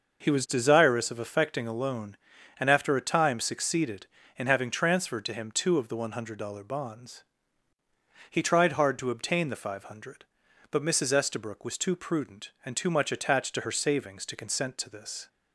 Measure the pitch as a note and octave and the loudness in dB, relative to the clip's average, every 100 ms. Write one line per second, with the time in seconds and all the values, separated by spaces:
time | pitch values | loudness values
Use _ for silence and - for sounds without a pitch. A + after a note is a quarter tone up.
0 | _ _ - C#3+ B2+ C3 A#2 D3+ D#3 A#2+ | _ _ 0 2 0 2 8 8 8 4
1 | - A#2+ A2+ - D3+ C#3+ A#2 A2+ C3+ A#2+ | -2 -6 -2 0 0 -2 -6 -4 -4 -4
2 | G#2 G2+ _ - - - C3 C#3+ - C3 | -8 -14 _ -20 -20 -2 4 4 4 0
3 | - E3+ D#3 A#2 - A#2+ - E3+ C#3+ G2+ | 2 2 2 0 -4 -4 -2 -2 -2 -6
4 | - _ - - C3 C3 B2 - E3+ F3+ | -14 _ -20 -6 2 2 2 0 2 2
5 | F3+ A#2 G2+ A2+ A2 - F#3 E3 A2+ A2+ | 0 -6 -6 -8 -4 -2 2 2 2 -4
6 | A2+ A#2+ A2+ G#2 G#2 G2+ G2+ C#3 B2+ A2 | -4 -6 -8 -8 -8 -8 -8 -8 -8 -12
7 | B2 - _ _ _ _ _ _ _ _ | -18 -20 _ _ _ _ _ _ _ _
8 | _ - - - - E3+ F3 C#3+ C#3+ B2+ | _ -20 -4 -4 2 4 4 4 2 2
9 | B2+ A#2 - F3 D#3 G#2+ G#2 G2 - G#2+ | -4 -4 -2 -2 -2 -4 -8 -8 -12 -16
10 | A#2+ C#3+ - _ _ _ _ D3+ D3+ D3+ | -16 -18 -20 _ _ _ _ -2 0 0
11 | C3 C#3 C#3 B2 G#2+ G2 A#2 - - F3 | 2 2 2 -6 -8 -10 -10 -4 -2 -2
12 | - D#3+ B2 G2+ - _ - A#2+ F3+ D#3+ | -2 -2 -4 -12 -18 _ -8 -4 0 2
13 | C3+ B2 - C3+ - - A2+ - D3+ C#3+ | 0 -2 2 2 2 -4 -4 -2 0 0
14 | G2+ G2 - - A2 - C3 - - G#2 | -2 -14 -12 -12 -6 -4 -4 -6 -12 -12
15 | G#2 - - _ _ | -14 -14 -16 _ _